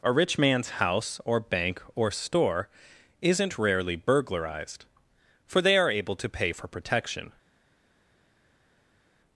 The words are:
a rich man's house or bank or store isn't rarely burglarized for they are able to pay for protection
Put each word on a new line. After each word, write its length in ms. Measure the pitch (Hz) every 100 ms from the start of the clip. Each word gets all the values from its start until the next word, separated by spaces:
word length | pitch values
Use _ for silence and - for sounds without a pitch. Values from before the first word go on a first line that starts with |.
a 80 | 123
rich 260 | 127 180 -
man's 340 | 139 127 -
house 500 | - 92 95 - -
or 140 | - 117
bank 420 | - 92 87 92 -
or 140 | - 107
store 600 | - - 175 123 85 104 - - - _ _
isn't 380 | 170 180 196 -
rarely 360 | 107 92 90
burglarized 880 | 85 - 139 127 90 80 78 - - - _ _ _ _ _
for 160 | _ 185
they 160 | 185 196
are 140 | 170
able 240 | 104 101
to 120 | 98 107
pay 260 | - 90
for 160 | 82 -
protection 640 | 87 - 117 - - - - _ _ _ _ _ _ _ _ _ _ _ _ _ _ _ _ _ _ _